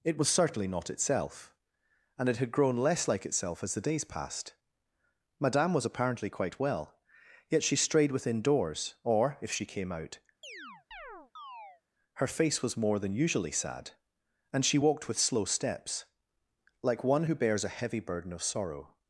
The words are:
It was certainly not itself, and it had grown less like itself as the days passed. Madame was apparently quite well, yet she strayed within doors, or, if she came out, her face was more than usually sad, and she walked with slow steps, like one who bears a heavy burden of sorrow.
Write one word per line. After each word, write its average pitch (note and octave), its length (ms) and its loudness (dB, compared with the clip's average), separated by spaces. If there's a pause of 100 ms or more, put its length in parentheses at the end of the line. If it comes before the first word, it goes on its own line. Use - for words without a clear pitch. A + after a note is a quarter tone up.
It E3 140 0
was D3+ 120 4
certainly B2+ 380 4
not F2+ 220 -4
itself, - 640 -2 (640)
and B2+ 100 2
it A#2+ 100 2
had B2 140 0
grown C3 260 4
less D3 300 2
like G#2+ 180 0
itself F2 380 -4
as G2+ 120 -4
the G#2 120 -2
days D3+ 160 0
passed. - 520 -8 (840)
Madame D3 340 2
was C#3 120 2
apparently A#2+ 440 0
quite F#2 300 -4
well, B2+ 380 -2 (520)
yet D#3 140 4
she - 120 2
strayed D3 360 4
within A#2 300 0
doors, G#2+ 600 2
or, A#2+ 380 4
if A2+ 100 -6
she - 140 -4
came F#2+ 260 -6
out, D#2+ 280 -8 (1900)
her C3+ 140 -2
face - 360 -2
was B2 140 -4
more G#2+ 220 2
than G2 140 -4
usually A2+ 380 0
sad, B1+ 400 -6 (600)
and C3+ 140 0
she D3 140 4
walked D3 320 2
with A#2 100 -2
slow A2 260 0
steps, - 600 -4 (760)
like B2 220 0
one C#3+ 220 4
who D#3+ 120 2
bears G#2+ 300 2
a G2 120 -4
heavy A#2 240 -4
burden F2 320 -6
of E2+ 100 -8
sorrow. D#2 540 -6 (140)